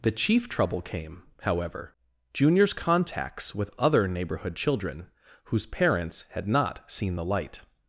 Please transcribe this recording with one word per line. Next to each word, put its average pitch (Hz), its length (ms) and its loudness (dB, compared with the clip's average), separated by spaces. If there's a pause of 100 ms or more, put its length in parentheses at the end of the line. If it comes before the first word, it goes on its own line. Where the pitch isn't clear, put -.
The 113 80 2
chief 233 380 2
trouble 87 320 0
came, 82 420 -8 (180)
however, 85 540 -2 (380)
Junior's 180 400 6
contacts - 800 0
with 104 240 -4
other 127 300 4
neighborhood 90 480 -4
children 90 560 -4 (340)
whose - 220 0
parents 90 640 0
had 90 160 -6
not 117 420 -2
seen 90 280 -2
the 85 80 -4
light. 90 380 -4 (260)